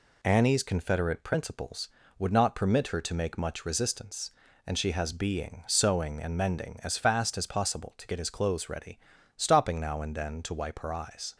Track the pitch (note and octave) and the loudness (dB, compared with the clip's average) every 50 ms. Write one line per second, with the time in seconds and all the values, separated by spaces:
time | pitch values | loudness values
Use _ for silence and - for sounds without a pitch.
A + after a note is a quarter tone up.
0 | _ _ _ _ - F#2+ G2 A2 A#2 B2+ C3+ C3 - - G2 F2 - - F#2+ F2+ | _ _ _ _ 4 6 6 8 8 6 4 2 2 0 -2 -2 2 2 2 2
1 | F2 E2 E2 - _ - - D#3+ - - - - C#2+ - - - - - _ _ | 2 0 0 -2 _ -2 -2 -2 -2 -4 -8 -8 -10 -8 -8 -10 -10 -12 _ _
2 | - - _ - F#2+ F2+ G2 A2 A#2+ A2+ - - G2+ F#2+ G#2+ C#3 D3 - - E2+ | -20 -20 _ -4 -2 4 4 4 4 4 2 0 2 4 4 2 2 0 -4 -4
3 | - - E2+ E2+ E2 E2 - - E2+ E2 - - - E2+ D#2+ - A#2+ - - - | -2 -2 -2 -2 -2 -2 -2 -2 -4 -4 -4 -4 -6 -4 -2 0 -2 -2 -2 -6
4 | - G2+ - - - - _ _ _ - _ _ _ - F#2 - - G2 E2 F2+ | -10 -12 -10 -10 -10 -10 _ _ _ -20 _ _ _ -4 -4 0 0 0 0 0
5 | E2+ D#2+ F2 F2 G2 G2+ G2 E2+ - - - G2 - - - - - G#2 F#2+ F2 | -2 -2 -2 -2 -2 -2 -2 -2 -4 -6 -10 -14 -6 0 2 4 4 4 4 2
6 | D#2+ D2+ D2+ D#2 D#2 E2 E2 F2 F#2+ F#2+ F2+ D#2+ - - - - - F2+ - - | 0 -2 -4 -6 -6 -4 -2 0 0 0 0 -2 -4 -10 -12 -10 -6 -6 -6 2
7 | - A#2 A2 A2+ A2+ - - G2 F2 - - G#2 G2 - - D#2+ D#2+ - _ - | 2 2 4 4 0 -2 -2 -4 -6 -2 -2 -2 -2 0 -2 -4 -8 -12 _ -18
8 | - - F#2 E2 E2 - - - G2+ G2+ F2+ E2 - - D#2 D2+ - - - _ | -8 -6 -6 -4 -4 -6 -2 0 0 0 0 -2 -4 -8 -8 -10 -10 -14 -18 _
9 | _ - - - _ _ _ - - - E3 D3+ - - E2+ D#2+ D#2+ D#2 D2+ D2+ | _ -20 -20 -20 _ _ _ -6 4 6 6 6 6 4 -2 0 -2 -2 -2 -2
10 | D2+ D#2 D2+ D#2 D2+ D2+ D2+ D#2+ E2 - E2+ D2+ D2+ D2+ - - - D#2+ D#2+ E2 | -4 -4 -4 -4 -4 -4 -6 -6 -6 -6 -4 -4 -4 -6 -6 -8 -6 -6 -4 -6
11 | D#2 D#2+ - - - - - | -6 -10 -10 -10 -12 -10 -10